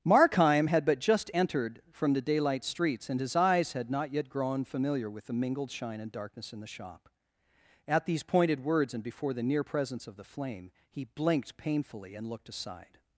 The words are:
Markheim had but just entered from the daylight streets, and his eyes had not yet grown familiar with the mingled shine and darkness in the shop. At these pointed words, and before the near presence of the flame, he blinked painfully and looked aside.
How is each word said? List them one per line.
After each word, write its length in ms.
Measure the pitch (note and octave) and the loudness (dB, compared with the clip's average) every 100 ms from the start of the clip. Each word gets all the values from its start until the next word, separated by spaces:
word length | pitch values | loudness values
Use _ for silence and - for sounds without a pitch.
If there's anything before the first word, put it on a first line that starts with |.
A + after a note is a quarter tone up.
Markheim 600 | D#3 A3 E4 - D#3+ D3 | 6 8 8 6 6 6
had 220 | D#3 E3 | 4 2
but 140 | C#3+ C3+ | 2 2
just 300 | - A3 - | 2 2 2
entered 500 | E3+ F#3 D3 A2+ A#2 _ | 0 0 0 -4 -8 _
from 220 | - D3 | -2 2
the 80 | C3+ | 2
daylight 440 | C3 D3+ D3 C3+ | 2 0 2 -2
streets, 440 | - - E3+ A#2 - | -6 -2 -2 -2 -4
and 100 | B2+ | -4
his 160 | C3 | 0
eyes 380 | E3+ F#3 F3+ D#3+ | 2 4 4 2
had 180 | C3 A#2 | -4 -4
not 220 | C#3 D3 | -4 -2
yet 160 | C#3+ C3+ | -4 -4
grown 380 | C#3 C3 C3+ C3 | -4 -2 -2 -4
familiar 420 | C3+ C#3 C#3 G#2+ | -2 0 0 -4
with 180 | G#2 - | -8 -6
the 60 | |
mingled 380 | A#2+ B2+ C3 C3+ | -2 -2 -4 -6
shine 300 | - A#2+ A2 | -8 -8 -8
and 120 | A2 | -8
darkness 400 | A2 G#2 - - | -10 -10 -12 -14
in 80 | A2 | -12
the 60 | G#2+ | -14
shop. 420 | - F#2 E2 _ _ _ _ _ _ _ _ - | -12 -14 -16 _ _ _ _ _ _ _ _ 0
At 160 | D#3 | 0
these 180 | - D#3+ | 2 -2
pointed 400 | - F3+ F3 C#3+ | 2 4 4 2
words, 300 | C3+ D#3+ C3+ | 0 0 0
and 100 | A#2+ | -2
before 300 | A2+ - C#3+ | -8 -6 -4
the 120 | B2 | -2
near 200 | A#2+ D3 | 0 0
presence 460 | C#3 D3+ C3 B2 - | 0 -2 -2 -6 -10
of 80 | G2+ | -16
the 80 | |
flame, 480 | G2 - C3+ G2 F2+ _ _ | -14 -10 -8 -8 -14 _ _
he 140 | - | -12
blinked 540 | B2+ - D#3+ D#3 - - | -12 -2 0 0 -2 -8
painfully 580 | D#3 D3+ C#3 A2 F#2+ G#2 | -2 -2 -4 -12 -12 -10
and 120 | A2 | -10
looked 200 | A2+ - | -10 -12
aside. 500 | - - F2+ - _ _ | -12 -10 -12 -16 _ _